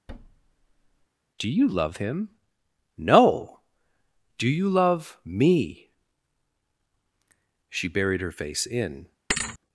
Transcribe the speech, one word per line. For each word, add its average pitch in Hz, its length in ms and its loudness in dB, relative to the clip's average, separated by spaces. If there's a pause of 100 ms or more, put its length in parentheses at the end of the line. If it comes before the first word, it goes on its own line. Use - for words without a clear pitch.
(1400)
"Do 101 120 -6
you 226 180 2
love 85 300 0
him?" 151 320 -4 (680)
"No." 123 600 4 (800)
"Do 110 80 -2
you 170 220 0
love 180 560 0
me?" 107 640 2 (1800)
She - 160 -6
buried 95 340 -2
her 87 100 -6
face 76 360 -8
in 90 400 -6 (680)